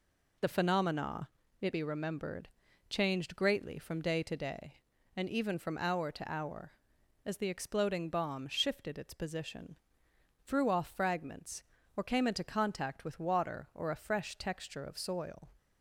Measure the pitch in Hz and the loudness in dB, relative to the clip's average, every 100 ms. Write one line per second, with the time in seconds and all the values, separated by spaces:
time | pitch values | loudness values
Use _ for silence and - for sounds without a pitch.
0 | _ _ _ _ 190 - 175 190 185 151 | _ _ _ _ 0 4 6 6 4 2
1 | 143 - - _ _ _ 190 170 151 151 | 0 -4 -8 _ _ _ 0 0 0 0
2 | 156 156 - - - _ _ _ _ - | -2 -2 -4 -6 -10 _ _ _ _ 2
3 | 196 185 165 - 196 208 - - - 165 | 4 4 0 2 4 4 0 -10 -6 -2
4 | 165 165 160 160 139 - 147 - _ _ | 2 2 0 -2 -4 -6 -10 -18 _ _
5 | _ - 185 226 208 175 - 156 175 180 | _ -4 0 0 0 -2 -2 -2 0 0
6 | 151 - - 156 151 - - _ _ _ | -2 -4 -6 -4 -4 -8 -14 _ _ _
7 | _ _ - 190 196 175 - 208 202 185 | _ _ -8 -2 -2 -2 -2 2 4 2
8 | 165 170 160 135 131 - 277 262 - 143 | 0 0 0 -2 -4 2 2 0 -6 -8
9 | - - 160 160 156 - - 165 _ _ | -10 -6 -4 -4 -6 -10 -12 -16 _ _
10 | _ _ _ _ - 269 262 180 165 - | _ _ _ _ 0 2 4 4 0 0
11 | 190 175 147 - - - _ _ _ - | 2 2 -4 -10 -10 -12 _ _ _ -6
12 | - 247 247 196 170 214 214 - 135 - | 2 4 4 0 -2 2 0 0 -4 -4
13 | 160 - 170 180 165 - - - 165 147 | -8 -4 2 2 2 -4 -10 -4 -4 -4
14 | - 214 - - 202 185 - 147 139 - | -2 -2 -2 -4 -4 -4 -8 -8 -8 -6
15 | - 180 156 - - - _ _ | -4 -4 -4 -10 -18 -20 _ _